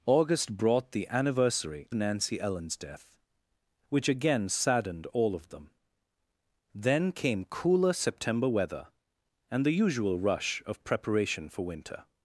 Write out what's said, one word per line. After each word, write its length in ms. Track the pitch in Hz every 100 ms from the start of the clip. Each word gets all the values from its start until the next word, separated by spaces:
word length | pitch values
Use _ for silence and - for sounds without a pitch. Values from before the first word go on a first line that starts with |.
| -
August 500 | 143 156 165 - 101
brought 360 | 110 123 -
the 140 | 104 95
anniversary 760 | 120 139 127 123 - 78 76 -
Nancy 460 | 113 104 101 - 98
Ellen's 360 | 101 90 82 -
death, 420 | 78 76 - _ _ _ _ _ _ _ _
which 200 | 143 143
again 400 | 131 156 131 95
saddened 580 | - - 123 101 82 78
all 240 | 123 113 90
of 140 | -
them. 200 | 78 73 _ _ _ _ _ _ _ _ _ _
Then 380 | 104 113 147 185
came 320 | - - 101
cooler 480 | 92 - 170 185 185
September 560 | 175 - - - 117 131
weather, 400 | 107 87 73 - _ _ _ _ _ _
and 160 | 123
the 60 | 139
usual 480 | 170 214 123 101 90
rush 420 | 98 87 - - -
of 160 | 110
preparation 640 | - 120 - 107 101 - 78
for 160 | -
winter. 420 | 90 80 - - - _